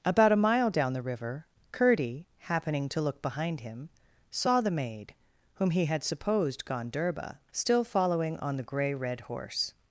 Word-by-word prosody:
About 215 +4 +7
a - - +8
mile 225 +3 +4
down 145 -7 +1
the 130 - -3
river, 125 +3 -6 0.3
Curdie, 175 - +3
happening 155 -4 -2
to 160 - -2
look 140 -2 -3
behind 155 +3 -3
him, 120 +6 -11 0.4
saw 250 0 +4
the 215 -4 +1
maid, 115 - -5 0.4
whom 190 -1 +1
he 175 0 +2
had 155 -3 -1
supposed 165 -4 0
gone 120 -3 -5
Derba, 155 +2 -3
still 240 +9 +3
following 175 -7 +1
on 140 -1 -3
the 130 - -4
grey 140 +3 -1
red 125 -2 -4
horse. - - -4
155 Hz, 170 wpm, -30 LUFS, 130-185 Hz, 0.4 s, a